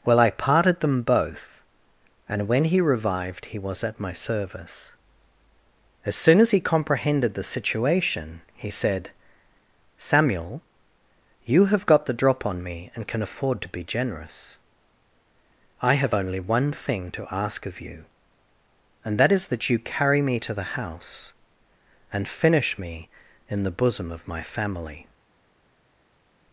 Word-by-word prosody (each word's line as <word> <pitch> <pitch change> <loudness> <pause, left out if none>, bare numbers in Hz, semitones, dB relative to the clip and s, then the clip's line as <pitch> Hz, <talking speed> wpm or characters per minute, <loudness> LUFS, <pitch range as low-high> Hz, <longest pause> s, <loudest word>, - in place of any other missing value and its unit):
Well, 120 0 +5
I 115 -3 +7
parted 170 - +3
them 135 -6 +1
both, - - -1 0.7
and 105 -1 -3
when 125 +7 +3
he 185 +3 +3
revived 95 - -1
he 110 - -9
was 95 +2 -4
at 110 -1 -5
my 95 -3 -6
service. 100 +2 -5 1.1
As - - 0
soon 160 +4 +8
as 225 +1 +8
he 200 -4 +5
comprehended 145 - 0
the - - -4
situation, 110 - -1
he - - -8
said: - - +1 0.9
"'Samuel, 125 - +2 0.8
you 165 +12 +6
have 205 0 +1
got 155 -5 +5
the 125 -3 -2
drop 130 -1 +2
on 90 -3 -5
me 85 -1 -10
and 115 -3 -9
can 115 -2 -3
afford 130 +5 -3
to 90 - -8
be 90 -1 -9
generous. 120 +7 -5 1.2
I 125 +1 +4
have 135 -5 +1
only 95 -2 -1
one 115 +10 0
thing 100 -12 -5
to - - -8
ask - - -3
of - - -10
you, - - -14 1.0
and 105 -1 -3
that 200 - +6
is 190 -1 +3
that 125 0 -2
you 120 -2 +2
carry 140 +4 +2
me 125 -4 0
to 110 - -5
the 100 -2 -5
house - - -8 0.8
and 100 0 -4
finish 160 -10 +2
me 85 -3 -11 0.4
in 100 -1 -3
the 95 -1 -4
bosom 105 -9 +1
of 85 +1 -13
my 80 -1 -6
family.' 85 -7 -7
115 Hz, 145 wpm, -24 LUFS, 95-145 Hz, 1.2 s, soon